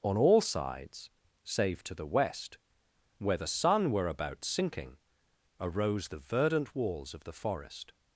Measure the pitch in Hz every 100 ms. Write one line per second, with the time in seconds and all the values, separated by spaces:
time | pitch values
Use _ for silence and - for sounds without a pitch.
0 | 101 101 147 220 - 85 67 65 67 -
1 | - _ _ _ - - 98 85 - 82
2 | 76 110 123 - - - _ _ _ _
3 | _ _ 101 87 80 - 165 214 180 101
4 | 87 78 73 67 - - 185 - 67 65
5 | _ _ _ _ _ _ 90 87 104 104
6 | - 78 73 117 156 156 143 139 110 80
7 | 69 78 - - 110 87 71 - - _
8 | _